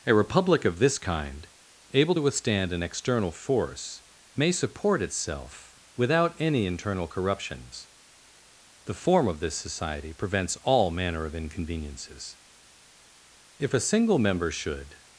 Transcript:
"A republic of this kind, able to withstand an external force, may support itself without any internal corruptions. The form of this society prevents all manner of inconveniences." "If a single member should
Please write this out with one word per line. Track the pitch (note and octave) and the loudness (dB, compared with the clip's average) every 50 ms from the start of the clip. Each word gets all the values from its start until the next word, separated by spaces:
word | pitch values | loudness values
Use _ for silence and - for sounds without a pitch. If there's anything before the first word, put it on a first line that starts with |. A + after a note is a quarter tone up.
| - | 4
"A | B2+ A2+ | 6 6
republic | G#2+ G2+ - - F3+ F#3 F#3 E3 - - | 6 6 6 4 2 6 6 4 4 4
of | G#2 E2+ E2+ | 0 2 4
this | A#2 C#3 - | 2 2 2
kind, | - - F#2+ E2+ D#2 D2+ C#2 C#2 D2 D#2+ - - - - - - - - - | 0 -2 -2 -2 -2 -4 -6 -10 -12 -16 -18 -20 -20 -20 -20 -20 -20 -16 0
able | - C3+ D3+ E3 | 2 4 4 4
to | F3+ E3 | 2 2
withstand | C#3+ E3 E3 - - B2+ G#2+ G2 F#2+ F2 F2+ | 2 0 0 0 0 0 0 2 0 0 -2
an | F2 E2+ | -2 -4
external | E2+ - - - - B2 A#2 G2+ F2 | -4 -6 -6 -2 0 0 2 0 -2
force, | D#2+ - - - C3+ A2+ E2 C#2 C2 - - - - - - - - - - - - | -4 -6 -2 0 0 0 0 -2 -6 -12 -12 -14 -14 -16 -20 -20 -20 -20 -20 -14 -4
may | - C#3+ F3 | -2 0 0
support | F3 - - - - - - G#3 G3 C#3+ | 0 0 -4 -6 -6 -2 0 0 2 2
itself | F#2+ D#2 - - - - D2+ C#2 B1+ B1 - - - - - - - - - | 0 -4 -4 -8 -6 -6 -8 -8 -10 -14 -16 -20 -20 -20 -20 -20 -20 -14 -2
without | - B2 A#2+ D#3+ E3 E3+ E3+ E3 - | -2 0 2 4 2 2 0 0 -2
any | D#3 D#3+ D3+ B2 G2+ | 0 2 2 2 2
internal | F2+ F2 E2+ - G#2 G2 F#2 F2 | 0 -2 -2 -2 -4 -2 -2 -4
corruptions. | E2 - F#2+ F#2 G2 G2 - - - D2+ B1+ B1 A#1+ - - - - - - - - - - - - - - - - - - - - - - - | -4 -4 -2 0 0 0 -2 -4 -10 -10 -12 -14 -16 -16 -18 -18 -20 -20 -20 -20 -20 -20 -20 -20 -20 -20 -20 -20 -20 -20 -20 -20 -20 -20 -14 -10
The | - G2+ | -10 -10
form | - - E3+ F3+ F3+ C#3+ | -2 2 4 4 4 4
of | G2 E2 D2+ | 2 0 -2
this | E2+ D#2+ - | -4 -4 -4
society | - - E2+ - - F2 D#2+ D2+ D2 C#2+ D#2+ | -6 -8 -8 -6 -6 -6 -6 -6 -6 -8 -12
prevents | D#2+ - G#2+ F#2 G2 G2 F#2 F2+ - | -8 -6 -4 0 0 0 0 0 -4
all | - - C3 C3 B2+ G2+ F2 | -4 0 2 4 4 4 2
manner | E2 F2 F#2 F2 E2+ D#2+ D#2+ | 0 -2 -2 -2 -2 -4 -4
of | D#2 D2+ | -6 -6
inconveniences." | E2 D#2+ D2+ - - E2 D#2 E2+ D#2+ D2+ D2 C#2 - - - - - - - - - - - - - - - - - - - - - - - - - - - - - - - - | -6 -8 -6 -6 -6 -6 -4 -6 -6 -6 -8 -12 -14 -16 -16 -16 -16 -16 -16 -16 -20 -20 -20 -20 -20 -20 -20 -20 -20 -20 -20 -20 -20 -20 -20 -20 -20 -20 -20 -20 -20 -20 -20 -6
"If | - D3 C3 - | -4 -2 0 2
a | B2 | 0
single | - - - A3 A#3 A3 G3+ C#3 | 2 4 4 4 4 4 4 4
member | G#2+ G2+ F#2+ F2 E2+ D#2+ | 4 4 4 2 0 -2
should | D2+ - - E2 D2 C#2 C#2+ C#2+ - - - - - | -2 -4 -4 -4 -6 -6 -8 -14 -18 -20 -20 -20 -20